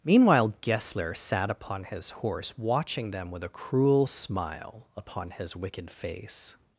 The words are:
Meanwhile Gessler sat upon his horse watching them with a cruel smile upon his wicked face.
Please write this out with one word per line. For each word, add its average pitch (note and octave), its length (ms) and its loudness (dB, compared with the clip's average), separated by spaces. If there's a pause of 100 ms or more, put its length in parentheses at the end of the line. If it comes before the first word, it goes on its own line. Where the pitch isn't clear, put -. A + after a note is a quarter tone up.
Meanwhile D#3 580 8
Gessler G2+ 540 -2
sat G#2 360 -2
upon F#2+ 320 -8
his F#2+ 260 -8
horse - 480 -6
watching A#2 540 -2
them F#2 180 -8
with F2 140 -8
a E2+ 60 -8
cruel C#3 580 2
smile F#2+ 800 -4 (100)
upon F2 360 -10
his - 260 -8
wicked F2+ 320 -8
face. - 680 -10 (220)